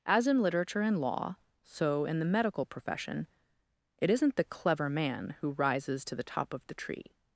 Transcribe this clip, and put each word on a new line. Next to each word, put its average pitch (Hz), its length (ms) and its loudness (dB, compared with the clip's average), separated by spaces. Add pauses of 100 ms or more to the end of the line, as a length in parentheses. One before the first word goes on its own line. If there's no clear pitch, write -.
As 233 220 4
in 269 140 4
literature 175 400 2
and 214 180 2
law, 139 380 -2 (260)
so 147 420 0
in 160 140 -2
the 160 60 -2
medical 196 400 0
profession, - 640 -6 (720)
it 170 100 2
isn't 254 260 2
the 170 80 2
clever 151 460 0
man 143 520 -2
who 147 100 -2
rises 139 540 0
to - 100 -6
the - 80 -6
top - 300 -4
of 135 140 -12
the - 60 -12
tree. - 320 -10 (300)